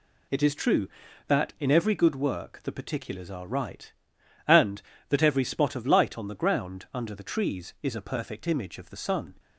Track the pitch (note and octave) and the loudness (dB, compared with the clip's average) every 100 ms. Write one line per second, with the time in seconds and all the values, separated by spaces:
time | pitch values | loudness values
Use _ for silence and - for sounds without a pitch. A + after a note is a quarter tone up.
0 | _ _ _ C#3 D3 - A#3+ D#3+ G2 - | _ _ _ 2 2 2 2 2 0 -10
1 | - - - C#3+ - - C#3 D3+ F#3+ F#3 | -20 -20 0 0 0 -4 2 4 2 4
2 | E3 C3+ C#3 F2+ - - - - - D3+ | 2 4 -2 -2 -6 -8 -8 -8 -6 -8
3 | - F#2 F2+ F#2 F2+ C3+ A2 - - _ | -6 -8 -8 -10 -4 -4 -4 -10 -20 _
4 | _ _ _ _ - E3 A2 G2+ - - | _ _ _ _ 6 6 6 -4 -12 -20
5 | _ C#3+ D3+ C3+ C3 - C#3+ B2+ A#2 F#3 | _ 2 4 4 -2 0 0 0 4 4
6 | B2 - G#2 G#2 F3+ D#3+ F2+ F#2 - B2+ | 4 -2 -8 -2 0 0 -4 -10 -8 -8
7 | A2+ G2+ - - F#3+ F#2 E2+ _ C#3 G#2+ | -6 -8 -6 -2 -2 -4 -10 _ -4 -4
8 | - C3 A2 G#2+ E3 D#3 F#2 - - - | -6 -6 -6 -6 -2 -2 -2 -10 -14 -10
9 | - F#3 E2+ - _ | -2 -2 -4 -16 _